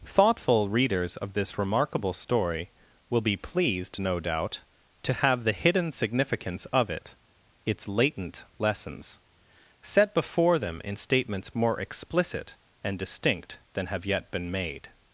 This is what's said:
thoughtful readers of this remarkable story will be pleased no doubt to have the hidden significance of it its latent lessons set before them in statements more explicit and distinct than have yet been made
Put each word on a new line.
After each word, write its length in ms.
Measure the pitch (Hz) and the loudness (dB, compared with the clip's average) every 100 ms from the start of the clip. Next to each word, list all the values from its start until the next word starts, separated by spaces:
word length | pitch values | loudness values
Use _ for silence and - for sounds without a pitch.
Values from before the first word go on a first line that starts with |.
thoughtful 640 | - - 208 226 - 113 101 | 2 4 6 4 2 4 4
readers 460 | 110 127 95 87 - | 2 2 0 -2 -4
of 160 | 101 | -4
this 240 | 98 95 - | -2 -2 -2
remarkable 560 | 98 110 147 - 98 | 0 2 0 0 -2
story 580 | 85 - 120 87 80 87 _ _ _ _ | -4 0 0 2 -2 -6 _ _ _ _
will 120 | 120 | 0
be 160 | 110 98 | 2 -2
pleased 640 | - 175 165 90 90 - | -2 0 0 0 -4 -2
no 200 | 95 90 | 0 0
doubt 420 | 82 80 85 - _ _ _ _ | 0 -2 -2 -6 _ _ _ _
to 100 | - | -4
have 300 | 131 139 127 | 2 2 2
the 80 | 110 | 0
hidden 400 | 107 170 180 170 | 2 2 2 -2
significance 760 | - 110 120 135 - - 90 - | -2 -2 0 0 -2 -4 -6 -2
of 240 | 127 104 | 0 0
it 260 | 80 - - _ _ _ _ - | -4 -8 -20 _ _ _ _ -4
its 220 | 104 - | -2 -2
latent 580 | 101 143 - 90 - - _ | 2 2 0 -8 -10 -16 _
lessons 640 | 107 104 - 67 - - _ _ _ _ - _ | -2 0 -6 -10 -12 -14 _ _ _ _ -20 _
set 320 | - - 208 | 2 4 4
before 440 | 165 - - 170 165 | 2 0 2 4 4
them 240 | 95 82 | 0 -6
in 120 | - 101 | -6 -4
statements 600 | - 131 123 95 - 117 | 2 0 2 -6 -4 0
more 240 | 117 - | 2 2
explicit 760 | 98 - - 165 175 - - - _ _ | -4 -6 -2 0 0 -4 -8 -18 _ _
and 140 | 104 95 | -4 -2
distinct 640 | 95 - 156 90 - - _ | -2 0 0 0 -6 -16 _
than 140 | - 107 | -6 -4
have 180 | 98 92 | -4 0
yet 260 | 95 - | -2 0
been 180 | 92 87 | -6 -2
made 400 | 95 85 71 - _ _ | -2 -4 -8 -16 _ _